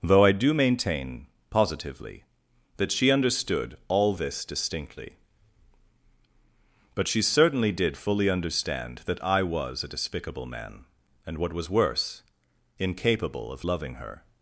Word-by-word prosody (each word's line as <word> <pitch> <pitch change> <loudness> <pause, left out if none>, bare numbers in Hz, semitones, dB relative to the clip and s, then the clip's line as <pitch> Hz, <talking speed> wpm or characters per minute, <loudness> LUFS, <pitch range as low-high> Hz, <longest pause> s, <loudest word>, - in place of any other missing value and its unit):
Though 95 +3 +8
I 100 - +9
do 125 +10 +3
maintain 100 - 0 0.2
positively - - -2 0.5
that - - -1
she 130 +1 +5
understood 130 -2 +1
all 100 +2 +3
this 75 -6 -5
distinctly; 80 -4 -6 1.8
but - - -1
she 110 - +2
certainly 135 -6 +5
did 95 0 -1
fully 100 -1 +1
understand 80 -9 -2
that - - -4
I 95 +1 +3
was 85 -3 -3
a - - -9
despicable 65 - -6
man, 60 +1 -12 0.4
and 80 0 -8
what 85 0 -3
was 85 +1 -6
worse, 110 +4 +1 0.6
incapable 95 +5 -1
of - - -11
loving 80 -8 -4
her. - - -13
95 Hz, 130 wpm, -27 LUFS, 85-115 Hz, 1.8 s, I